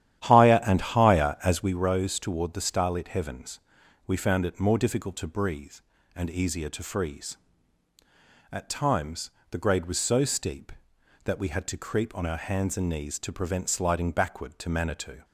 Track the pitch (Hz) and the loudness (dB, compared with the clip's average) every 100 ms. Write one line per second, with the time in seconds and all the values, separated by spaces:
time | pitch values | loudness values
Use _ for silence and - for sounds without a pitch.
0 | _ _ - 117 117 117 - 92 - 117 | _ _ 8 10 10 8 4 2 2 6
1 | 113 90 73 - 92 87 98 87 92 92 | 6 6 4 0 0 0 -2 0 0 0
2 | 95 - - 82 85 95 - 101 90 87 | -2 -4 -4 -4 -4 -4 -4 -2 0 -2
3 | - 95 76 64 - - _ _ _ _ | -4 -6 -6 -10 -14 -18 _ _ _ _
4 | - 92 107 92 87 - 98 113 120 113 | -4 -2 2 2 0 0 2 4 2 -2
5 | 98 - 85 104 98 73 71 - _ _ | -6 -8 -8 -2 -2 -4 -12 -20 _ _
6 | _ - 87 90 90 82 76 - - 104 | _ -8 -6 -2 -2 -2 -6 -8 -6 -4
7 | 85 71 - - _ _ _ _ _ _ | -4 -6 -14 -16 _ _ _ _ _ _
8 | _ _ _ - _ 98 - - 143 104 | _ _ _ -20 _ -14 -10 -2 0 0
9 | 76 85 - _ _ 90 104 92 85 87 | -2 -10 -12 _ _ -2 2 2 0 -4
10 | - 120 143 - 87 69 - - _ _ | 0 2 2 -2 -4 -8 -16 -20 _ _
11 | _ _ - 90 95 98 - 92 - 110 | _ _ -6 -4 -4 -4 -6 -10 -4 -2
12 | 117 - 85 82 - 95 98 98 90 78 | -2 -4 -4 -4 -4 -2 -2 -2 -2 -2
13 | 73 - - - 87 92 - - 87 85 | -6 -8 -10 -6 -4 -4 -4 -2 0 2
14 | 87 82 90 - 67 - 87 82 82 76 | 0 0 -2 -4 -14 -10 -4 -2 -2 -6
15 | - 71 _ | -12 -16 _